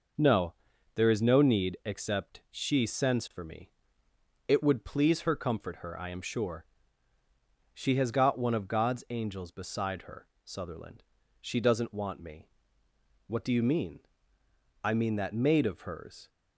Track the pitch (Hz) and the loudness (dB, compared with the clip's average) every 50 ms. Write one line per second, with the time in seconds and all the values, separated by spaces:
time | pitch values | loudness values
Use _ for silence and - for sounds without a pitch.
0 | _ _ _ - 151 143 117 95 90 82 _ _ _ _ _ _ _ _ _ 107 | _ _ _ 4 6 6 6 6 2 -2 _ _ _ _ _ _ _ _ _ 4
1 | 113 113 110 101 113 120 127 139 147 135 117 101 92 92 90 - _ 110 98 - | 4 4 6 4 6 6 6 8 8 6 4 4 2 -2 -4 -6 _ -8 -8 -6
2 | - - 104 98 98 _ - - _ _ - - - - 147 135 117 107 - - | -4 -4 -4 -4 -4 _ -20 -20 _ _ -12 -10 -4 0 0 0 0 0 -2 -2
3 | 143 131 127 117 - - _ - 85 80 80 80 87 _ _ _ _ _ _ _ | 0 0 0 0 -2 -6 _ -12 -12 -12 -14 -16 -18 _ _ _ _ _ _ _
4 | _ _ _ _ _ _ _ _ _ - 139 143 151 147 139 113 _ - - 143 | _ _ _ _ _ _ _ _ _ 2 2 4 4 2 2 2 _ -6 -2 2
5 | 143 156 165 - - - 147 - - 135 113 104 - 92 87 - - 85 85 82 | 2 2 2 2 0 -2 -2 0 -2 -2 -2 -2 -4 -10 -12 -10 -12 -12 -10 -10
6 | 90 90 90 92 92 - - 123 107 90 82 78 - _ _ _ _ _ _ _ | -10 -8 -8 -8 -10 -6 -4 -4 -4 -4 -6 -10 -14 _ _ _ _ _ _ _
7 | _ _ _ _ _ _ _ _ _ _ _ _ _ _ _ - - 139 127 135 | _ _ _ _ _ _ _ _ _ _ _ _ _ _ _ -6 -2 0 0 0
8 | 135 120 113 135 131 139 123 123 123 120 117 110 98 98 113 107 113 123 127 123 | 0 0 2 2 2 2 2 0 -2 0 0 -2 -2 -2 0 0 0 0 -2 -6
9 | - _ 123 117 110 107 95 95 90 82 _ - 90 - - 113 101 95 95 87 | -8 _ -6 -4 -4 -4 -6 -8 -10 -10 _ -12 -12 -10 -6 -4 -4 -4 -4 -6
10 | - - - - - _ _ _ _ - - 98 90 82 82 82 82 82 - - | -10 -16 -18 -18 -20 _ _ _ _ -14 -10 -10 -8 -8 -10 -12 -14 -16 -18 -20
11 | _ _ _ _ _ _ _ _ - - - 120 104 123 117 107 120 110 - 104 | _ _ _ _ _ _ _ _ -12 -4 -4 2 2 2 2 2 -2 -6 -6 -6
12 | 101 98 92 - 82 82 76 80 - _ _ _ _ _ _ _ _ _ _ _ | -6 -6 -6 -8 -12 -16 -16 -16 -20 _ _ _ _ _ _ _ _ _ _ _
13 | _ _ _ _ _ - 107 117 - - 123 120 117 120 151 170 110 82 76 - | _ _ _ _ _ -6 -6 -4 0 0 2 2 2 2 2 0 -2 -4 -8 -16
14 | _ _ _ _ _ _ _ _ _ _ _ _ _ _ _ _ - 107 110 113 | _ _ _ _ _ _ _ _ _ _ _ _ _ _ _ _ -4 0 0 0
15 | 113 113 107 104 98 85 98 113 123 147 160 156 131 104 87 - - 92 82 - | 0 0 0 -2 -2 -2 -2 0 2 4 4 4 2 0 -2 -4 -10 -10 -10 -10
16 | - - - - - _ _ _ _ _ _ | -12 -18 -20 -20 -20 _ _ _ _ _ _